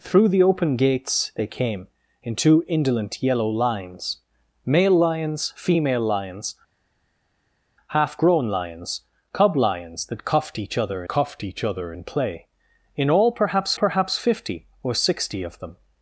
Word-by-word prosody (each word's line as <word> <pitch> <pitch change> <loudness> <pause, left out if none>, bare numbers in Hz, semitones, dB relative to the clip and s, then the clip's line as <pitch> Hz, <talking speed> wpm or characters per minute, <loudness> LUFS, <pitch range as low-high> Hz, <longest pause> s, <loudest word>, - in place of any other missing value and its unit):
Through 200 +4 +5
the 190 -1 +5
open 180 -7 +3
gates 135 0 +1
they 110 - -2
came, 110 -4 -4 0.4
in 115 - -6
two 155 +7 +5
indolent 130 - -1
yellow 125 -4 +1
lines, 110 -5 -2 0.5
male 180 +7 +5
lions, 160 -2 0
female 145 -9 +1
lions, 100 -2 -3 1.3
half 150 0 0
grown 165 -7 +4
lions, 90 -3 -5 0.3
cub 200 -4 +4
lions 85 - -1
that - - -9
cuffed - - -1
each 105 -2 -6
other 100 -6 -2
cuffed 145 -5 -2
each 95 -2 -8
other 95 -6 -4
in 85 +1 -13
play, - - -4 0.5
in 140 0 +1
all 210 +9 +5
perhaps 195 -3 +1
perhaps 190 -2 +1
fifty 220 - -2 0.2
or - - -2
sixty 95 - 0
of 85 - -11
them. - - -13
130 Hz, 140 wpm, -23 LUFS, 100-170 Hz, 1.3 s, Through